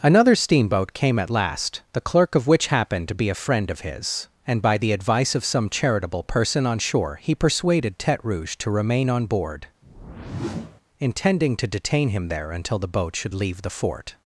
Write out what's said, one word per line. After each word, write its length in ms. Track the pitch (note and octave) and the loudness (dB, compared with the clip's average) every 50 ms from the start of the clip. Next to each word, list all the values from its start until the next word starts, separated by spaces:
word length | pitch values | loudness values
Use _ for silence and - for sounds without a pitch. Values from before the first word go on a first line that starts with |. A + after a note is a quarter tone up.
| - | 6
Another 300 | D3 E3+ G#3+ A#3+ B3+ A#3 | 6 6 8 8 6 6
steamboat 600 | - - - E3+ C#3 A2+ G2 G#2 F#2+ F#2+ - _ | 4 4 4 4 4 6 4 2 0 0 -2 _
came 260 | - C#3 C3+ A#2+ A2+ | 0 0 2 2 2
at 100 | F#2 G#2 | 0 0
last, 540 | A#2 A2+ G2 F2 - - - - - - _ _ - | 0 0 0 -2 -4 -6 -6 -8 -8 -10 _ _ -8
the 80 | B2+ | -6
clerk 320 | _ - - F3 F3+ - - | _ 2 4 4 4 4 2
of 140 | D3+ A#2 | 0 4
which 200 | C#3 E3 D#3+ - | 6 4 4 4
happened 400 | - D3 B2 G#2+ _ G#2 F2+ E2 | 0 0 0 0 _ -2 -4 -2
to 80 | D#2+ G2 | -4 -2
be 140 | F#2 A2+ G2+ | -2 0 -2
a 60 | F#2 | -2
friend 340 | - - - C3+ A2 G2+ E2+ | -2 -2 0 0 0 0 -2
of 120 | E2+ - | -6 -6
his, 460 | - E2 C#2 - - - - - - _ _ _ _ | -8 -10 -10 -6 -6 -6 -6 -6 -8 _ _ _ _
and 120 | - A#2+ A2 | -2 -2 2
by 200 | F#2 A2 G#2+ G#2 | 2 2 2 2
the 140 | A#2 A2 G#2 | 2 0 0
advice 420 | G2+ - - A2 A#2+ A#2+ - - | 0 0 0 2 2 2 0 0
of 100 | C3+ - | -2 -2
some 240 | - - C3+ A2 G2 | 0 0 0 0 0
charitable 540 | - - - C3+ A2+ G2+ F2 F2 - F2 - | -2 0 0 0 0 0 -2 -4 -6 -8 -6
person 420 | - - B2+ A2+ - - D3 C3+ | -2 0 0 0 2 0 0 0
on 140 | B2 A#2 A2 | 0 -2 -2
shore 400 | - - - B2 F2+ D2 C#2+ - | -4 0 0 0 0 -2 -6 -6
he 140 | - - D#3 | -4 -4 0
persuaded 640 | _ - D#3 - - - F3 E3+ E3 B2 G#2+ F#2 - | _ 2 2 2 2 0 2 2 2 0 -2 -6 -2
Tete 240 | - - C#3+ - - | 0 0 0 0 -2
Rouge 300 | A2+ G2+ E2 D#2+ - - | -4 -4 -4 -4 -8 -10
to 160 | _ - A#2 | _ -4 -2
remain 400 | G#2 G#2 G#2 A2 A#2+ B2+ C3+ B2+ | 0 0 0 0 0 0 0 0
on 160 | B2 A#2+ A#2+ | 0 -2 0
board, 400 | F2+ A#2 G2+ E2+ D#2 D2+ D2+ - - _ _ _ - - - - - - - - - - - B2 A2+ - - - - - _ _ _ _ _ | 0 -2 -2 -2 -4 -6 -10 -14 -20 _ _ _ -20 -20 -20 -18 -18 -16 -16 -14 -10 -8 -6 -6 -6 -6 -8 -10 -12 -20 _ _ _ _ _
intending 560 | C#3+ B2+ - - - F#3+ F#3+ E3+ D#3+ C#3 A#2 | -4 -4 -4 0 2 2 2 4 2 0 2
to 100 | - - | 0 -2
detain 440 | G2 F#2 G2+ - - - D3 D3 B2 | -4 -4 -6 -2 0 0 2 2 2
him 180 | G2+ G2+ F2+ | 0 -2 -2
there 240 | E2+ E2 D#2 D2+ D#2 | -2 -4 -6 -6 -6
until 260 | E2+ E2+ E2 - G#2+ | -6 -6 -4 -4 -2
the 180 | G2+ F#2+ F2+ E2+ | -2 -4 -2 -2
boat 200 | G#2 F2+ E2 - | -2 -2 -2 -4
should 180 | - - G#2+ | -6 -8 -6
leave 300 | F#2+ G2 G2+ F#2+ F2 F2+ | -4 -2 -4 -4 -4 -6
the 80 | F#2 F2+ | -8 -10
fort. 460 | - - - F#2 C#2 D#2+ - - - _ _ _ | -6 -2 -4 -4 -4 -4 -12 -16 -20 _ _ _